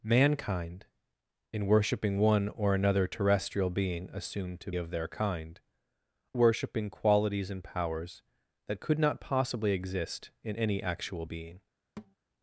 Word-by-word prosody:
Mankind, 110 - +2 0.7
in 105 -2 -2
worshipping 105 -1 +3
one 105 -1 +4
or 100 -2 +1
another 100 -1 +3
terrestrial 100 -1 +1
being 90 -1 -2
assumed 90 -1 -6
to 95 - -9
of 85 -2 -3
their 85 -2 -3
kind, 85 -6 -4 0.7
worshipping 115 -3 +2
qualities 105 -1 +2
and 95 -2 -7
powers 85 -1 -5 0.5
that 105 -2 -4
could 155 0 0
not 150 -1 +3
possibly 125 -5 0
exist 95 -2 -3
in 105 -2 -4
any 105 -3 0
actual 90 -1 -4
being. 85 +2 -10
100 Hz, 125 wpm, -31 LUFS, 90-105 Hz, 0.7 s, one